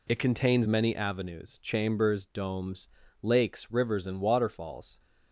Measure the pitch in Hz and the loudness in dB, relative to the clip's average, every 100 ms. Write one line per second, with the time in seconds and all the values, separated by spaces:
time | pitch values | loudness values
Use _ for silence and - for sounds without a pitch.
0 | - - 131 120 127 123 110 110 113 - | -2 0 0 2 4 4 4 2 2 0
1 | 104 95 90 82 - - - 113 110 107 | -4 -4 -8 -10 -14 -14 -4 0 0 2
2 | 107 104 95 - 95 95 92 95 - - | 2 2 -4 -6 -4 -4 -6 -8 -12 -20
3 | - _ 107 123 117 - - 117 120 104 | -20 _ 2 2 2 -4 -4 0 0 0
4 | 92 95 101 123 110 - 80 64 - - | -2 -2 2 2 2 -4 -10 -10 -14 -18
5 | _ _ _ | _ _ _